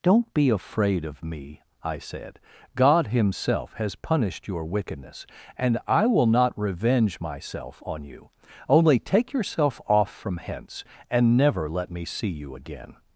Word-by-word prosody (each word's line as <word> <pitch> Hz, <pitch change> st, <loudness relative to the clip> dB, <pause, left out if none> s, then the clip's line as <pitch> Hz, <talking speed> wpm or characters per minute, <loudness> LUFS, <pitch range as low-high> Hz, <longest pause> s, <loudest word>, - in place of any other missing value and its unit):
'Don't 220 Hz, +6 st, +4 dB
be 145 Hz, -3 st, +4 dB
afraid 100 Hz, -3 st, 0 dB
of 75 Hz, -1 st, -10 dB
me,' 75 Hz, -3 st, -10 dB, 0.2 s
I -, -, -4 dB
said, -, -, -12 dB, 0.4 s
'God 140 Hz, +5 st, +5 dB
Himself 105 Hz, -6 st, -1 dB
has 105 Hz, -3 st, -4 dB
punished 110 Hz, -, -2 dB
your 85 Hz, -5 st, -5 dB
wickedness, 85 Hz, -7 st, -7 dB, 0.3 s
and 125 Hz, -2 st, +1 dB
I 220 Hz, -, +4 dB
will 230 Hz, -, +4 dB
not 125 Hz, +2 st, +3 dB
revenge 105 Hz, +2 st, 0 dB
myself -, -, -9 dB
on 75 Hz, -2 st, -7 dB
you. 70 Hz, -, -17 dB, 0.4 s
Only 155 Hz, -1 st, +6 dB
take 230 Hz, -, 0 dB
yourself 155 Hz, -, -1 dB
off 105 Hz, -1 st, +3 dB
from 95 Hz, -5 st, -6 dB
hence, -, -, -10 dB, 0.3 s
and 120 Hz, -1 st, +4 dB
never 135 Hz, -, +2 dB
let 90 Hz, +2 st, -4 dB
me 85 Hz, -1 st, -7 dB
see 105 Hz, +3 st, -4 dB
you 75 Hz, -5 st, -10 dB
again. 65 Hz, -, -13 dB
105 Hz, 155 wpm, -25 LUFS, 85-130 Hz, 0.4 s, Only